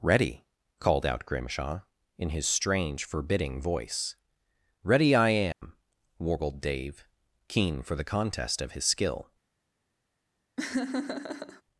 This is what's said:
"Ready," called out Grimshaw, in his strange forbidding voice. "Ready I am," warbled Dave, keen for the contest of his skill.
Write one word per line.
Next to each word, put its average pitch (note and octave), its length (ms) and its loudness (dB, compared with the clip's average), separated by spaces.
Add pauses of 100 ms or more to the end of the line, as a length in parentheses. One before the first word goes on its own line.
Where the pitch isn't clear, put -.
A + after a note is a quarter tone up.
"Ready," F2 440 2 (340)
called - 260 4
out B1+ 200 -2
Grimshaw, C2+ 560 -4 (360)
in E2+ 120 -2
his D#2 180 -2
strange F2 580 0
forbidding D2+ 560 -2
voice. D2 540 -4 (680)
"Ready C#3 300 6
I A2+ 160 8
am," G2 460 0 (420)
warbled D#2 420 -2
Dave, C#2 480 -4 (400)
keen E2 360 2
for - 120 -2
the D2+ 80 -4
contest G#2 580 -2
of C2 100 -6
his C#2 140 -8
skill. - 460 -2 (2500)